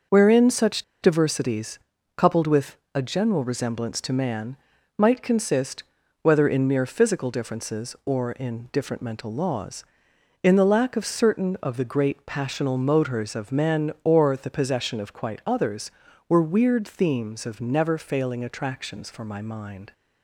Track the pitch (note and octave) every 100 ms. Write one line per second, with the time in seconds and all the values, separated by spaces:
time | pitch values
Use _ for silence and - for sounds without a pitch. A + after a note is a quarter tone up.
0 | _ G3 G3+ A#3 B3 - A3 - - _
1 | F#3+ D#3+ D#3 - C3 A2 A2 - _ _
2 | _ - F3 E3+ D#3 D3 C3+ - _ C#3
3 | B2+ F3+ A3+ F3+ B2 B2 A#2+ A#2 A#2 -
4 | - C3 C3 A2 A2 C3+ _ _ _ -
5 | G#3+ B3 - A3+ - C#3 C3+ - _ _
6 | _ _ D#3+ D3+ D3 C3+ C3+ C3+ B2+ -
7 | A3+ F#3+ B2+ B2 A2+ A2+ - G#2+ A#2+ -
8 | - C3 A#2+ A#2+ B2+ A2+ B2 C#3+ - B2
9 | A#2+ A2 A2 A2+ F#3 B2 F#2 - _ _
10 | _ _ _ _ F#3 F#3+ F#3+ G#3+ B3+ A3+
11 | - - A3+ - F#3+ F#3+ C#3 A#2+ A#2+ C#3+
12 | C#3 - - D3 C#3 - C#3+ B2+ C3 D#3
13 | D3 A#2+ G#2+ A#2 G#2 C3+ D#3+ D#3+ D3+ -
14 | D#3+ D#3+ D3 C3+ C3 - C3 B2+ - A#2
15 | G#2 - A#2 G#2 - B3 C3+ G#2 - _
16 | _ _ _ E3+ D#3 G3+ B3 A#3+ G3+ -
17 | F3+ B2+ A2 A2+ A#2+ G#2+ A#2+ D3 D#3+ D#3+
18 | - C#3 C3 A#2+ A#2+ - C3+ C3 - G#2+
19 | - - A2 G2+ A2 A2 G2+ G2 G2+ _
20 | _ _